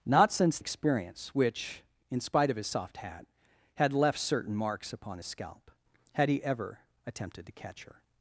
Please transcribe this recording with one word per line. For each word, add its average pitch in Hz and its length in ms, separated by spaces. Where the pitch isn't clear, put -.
Not 147 260
since - 280
experience, - 760
which, - 500
in 127 100
spite 143 300
of 113 80
his 104 100
soft - 300
hat, 85 280
had 139 180
left 143 240
certain 107 380
marks 107 360
upon 98 280
his 90 80
scalp, - 440
had 143 160
he 139 140
ever 120 360
attempted 95 400
to - 60
catch - 320
her. - 180